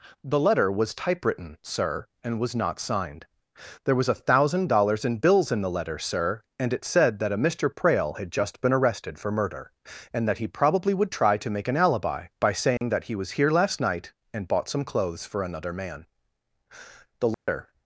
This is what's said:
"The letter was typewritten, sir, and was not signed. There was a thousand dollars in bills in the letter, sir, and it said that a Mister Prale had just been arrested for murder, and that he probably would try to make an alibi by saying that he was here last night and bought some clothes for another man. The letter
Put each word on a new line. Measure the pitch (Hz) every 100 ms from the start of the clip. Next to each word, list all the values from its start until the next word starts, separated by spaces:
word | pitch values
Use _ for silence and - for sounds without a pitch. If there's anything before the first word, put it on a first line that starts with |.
| - _
"The | 135 147
letter | 170 196 98
was | 98 110
typewritten, | - - 180 117 - 82 76
sir, | - - 87 76 - _
and | 120 117
was | 120
not | 117 92 78
signed. | - 107 85 73 - _ _ - - -
There | -
was | 131 127
a |
thousand | 117 - 131 147 180 185
dollars | 110 104 107
in | 123 117
bills | 165 196 -
in | 113
the | 95
letter, | 87 80 78
sir, | - 92 85 110 _ -
and | 123
it | 120
said | - 180 139 104
that | 107
a | 101
Mister | 151 - 175
Prale | - 180 117 76
had | - 92
just | - 101 -
been | 127
arrested | 131 127 107 - 78
for | 104
murder, | 107 101 67 - _ - - -
and | 120 110
that | 98
he | 110
probably | - 143 180 196
would | 190 202
try | - 110 104
to | 120
make | 104 104
an |
alibi | 143 180 113 85 69 - _
by | 107
saying | 101 139 123 123
that | 104 -
he | 107
was | 95
here | - 143
last | 160 190 -
night | 113 87 - _ _
and | 110 95
bought | 92 -
some | 143
clothes | 139 120 92 85
for | - 101
another | 90 82 87
man. | 87 95 76 - _ _ _ _ _ _ - - - _ _
The | 117
letter | 110 - 71 - _